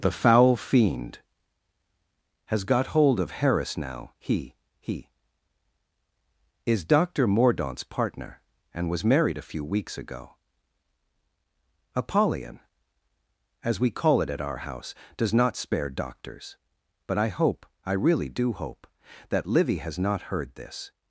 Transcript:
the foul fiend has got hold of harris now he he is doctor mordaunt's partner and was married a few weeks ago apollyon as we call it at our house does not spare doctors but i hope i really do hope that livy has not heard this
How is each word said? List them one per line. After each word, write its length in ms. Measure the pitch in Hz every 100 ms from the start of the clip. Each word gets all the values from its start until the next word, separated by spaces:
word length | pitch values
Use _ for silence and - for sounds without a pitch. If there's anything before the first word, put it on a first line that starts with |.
the 100 | 92
foul 440 | - 123 117 127
fiend 640 | 120 - 131 107 123 120 - _ _ _ _ _ _ _ _ _ _ _ _
has 180 | _ 110
got 240 | 95 127 131
hold 320 | 156 147 107
of 200 | 73 -
harris 380 | 143 92 67 -
now 360 | 67 62 58 _
he 380 | - 101 65 _ _ _
he 320 | - 82 - _ _ _ _ _ _ _ _ _ _ _ _ _ _ _
is 180 | - 113
doctor 440 | 82 151 175 - 117
mordaunt's 560 | 101 127 87 69 64
partner 580 | - - 113 - 60 - _ _ _
and 160 | 85 85
was 160 | 85
married 320 | 107 143 131 76
a 100 | -
few 160 | 80
weeks 360 | 73 101 87 -
ago 380 | 58 62 - _ _ _ _ _ _ _ _ _ _ _ _ _ _ _ _
apollyon 680 | 127 - 196 208 80 58 - _ _ _ _ _ _ _ _ _ _
as 160 | 120 95
we 120 | 120
call 300 | - 160 127
it 100 | 73
at 100 | 69
our 240 | 71 67
house 300 | - 64 - - - -
does 180 | 110
not 200 | 117 123
spare 360 | - - 92 71
doctors 680 | 67 67 - - 55 - - _ _ _ _
but 140 | - 95
i 80 | 110
hope 400 | 95 156 87 - _
i 60 | 95
really 380 | 95 135 143 69
do 240 | 64 123
hope 340 | 101 69 58 - _ - - -
that 160 | 95
livy 320 | 82 135 156 87
has 220 | 78 82
not 320 | 101 101 -
heard 220 | 90 65
this 360 | 64 57 - - _ _